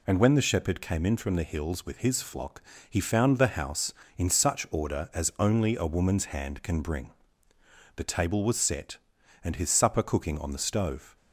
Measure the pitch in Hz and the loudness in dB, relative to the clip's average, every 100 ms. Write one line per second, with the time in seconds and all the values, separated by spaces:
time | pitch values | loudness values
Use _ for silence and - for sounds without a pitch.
0 | - 95 123 143 - 95 - 87 - 82 | 0 4 6 6 4 0 0 -4 -2 0
1 | 87 113 107 87 78 78 78 90 - - | 2 0 0 -2 -2 -4 -4 -6 -8 -2
2 | 123 127 - 65 67 - - - - - | -2 -2 -6 -10 -10 -12 -20 -20 -4 -4
3 | - 113 131 131 123 85 69 71 - - | 0 4 4 4 2 0 -6 -4 -6 -8
4 | - - 87 - 98 - - 80 76 71 | -18 -2 0 4 2 0 -4 -4 -2 -4
5 | 82 85 85 - 104 113 110 117 85 85 | -4 -4 -4 2 2 4 2 0 0 2
6 | 92 98 - 71 69 73 - 82 85 73 | 2 2 0 -6 -6 -8 -4 -4 -2 -6
7 | 58 _ _ _ _ _ _ - - - | -6 _ _ _ _ _ _ -20 -18 -10
8 | 80 - 87 104 104 117 - 71 - - | -4 0 0 2 0 0 -2 -2 -8 -18
9 | _ _ _ - 87 82 82 - 117 117 | _ _ _ -8 -6 -2 0 2 4 2
10 | - 98 - 76 73 69 - 110 90 65 | 0 -2 -2 -4 -6 -6 -4 -2 -2 -4
11 | - _ _ | -12 _ _